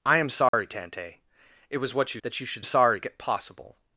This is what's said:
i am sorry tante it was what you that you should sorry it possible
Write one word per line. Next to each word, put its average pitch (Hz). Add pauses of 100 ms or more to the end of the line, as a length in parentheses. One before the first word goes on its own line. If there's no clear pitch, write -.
i 143
am 151
sorry 120
tante 87 (480)
it 143
was 127
what 131
you 113
that -
you 131
should 110
sorry 120
it -
possible - (200)